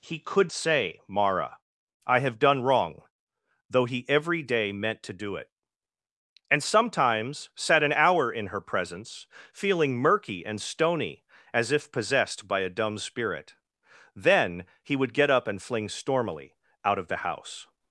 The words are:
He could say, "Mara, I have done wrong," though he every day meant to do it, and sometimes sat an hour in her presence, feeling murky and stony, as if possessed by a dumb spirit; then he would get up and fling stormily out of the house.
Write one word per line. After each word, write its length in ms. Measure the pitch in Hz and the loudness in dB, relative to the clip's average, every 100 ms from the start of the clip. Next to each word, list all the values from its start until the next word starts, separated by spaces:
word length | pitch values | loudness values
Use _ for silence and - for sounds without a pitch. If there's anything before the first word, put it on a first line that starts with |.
He 140 | - 160 | -8 -10
could 320 | - 196 180 | 0 2 2
say, 500 | - 165 151 92 - - | 0 0 2 0 -6 -6
"Mara, 520 | 95 101 92 69 - _ _ _ _ - | 0 2 0 -4 -10 _ _ _ _ 0
I 140 | 127 | 2
have 180 | 135 110 | 0 2
done 240 | 143 139 | 2 4
wrong," 400 | 127 123 87 - _ _ _ _ _ _ _ | 2 2 0 -6 _ _ _ _ _ _ _
though 160 | 127 | 0
he 240 | 123 127 123 | 0 -4 2
every 320 | 143 160 170 | 0 2 -4
day 320 | 127 120 104 | 0 0 0
meant 300 | 101 110 110 | -2 -4 -6
to 100 | - | -12
do 220 | 92 104 | -10 -8
it, 160 | 85 - _ _ _ _ _ _ _ _ _ _ | -8 -12 _ _ _ _ _ _ _ _ _ _
and 140 | 147 | 0
sometimes 880 | - 214 233 - 127 110 117 151 - | 4 2 2 2 2 2 -4 -10 -16
sat 280 | - - 160 | -10 2 4
an 100 | 147 | 4
hour 400 | 147 160 175 120 | 4 4 4 0
in 140 | 117 101 | -2 -6
her 140 | 101 | -8
presence, 680 | - 101 87 87 113 - - - - | -2 -2 -2 -8 -14 -18 -20 -20 -20
feeling 460 | - 196 180 143 120 | -6 -2 2 2 2
murky 440 | 147 202 - 92 | 2 2 -2 -10
and 200 | 80 107 | -8 -8
stony, 600 | - - 160 170 95 - _ - _ | -8 -2 0 0 -4 -8 _ -20 _
as 180 | 117 113 | -2 0
if 200 | 147 - | -2 -2
possessed 560 | 135 104 135 101 - 95 | -6 0 2 0 -4 -4
by 140 | 98 | -2
a 120 | 92 | -2
dumb 240 | 92 110 107 | -2 -4 -4
spirit; 580 | - - 110 78 - _ _ _ _ - _ | -8 -6 -4 -6 -10 _ _ _ _ -20 _
then 500 | - 127 190 104 87 87 _ | 0 4 4 2 -4 -14 _
he 140 | - 139 | -6 -2
would 160 | 131 | 0
get 160 | 117 143 | 2 4
up 180 | 131 113 | 4 0
and 140 | 98 | -8
fling 280 | - 117 104 | -4 -4 -4
stormily 680 | - - 131 110 78 69 _ _ _ | -6 -2 -2 -2 -6 -14 _ _ _
out 140 | 101 98 | -2 -2
of 120 | 85 | -2
the 80 | 92 | -4
house. 500 | 87 78 - - - _ _ | -4 -8 -12 -18 -20 _ _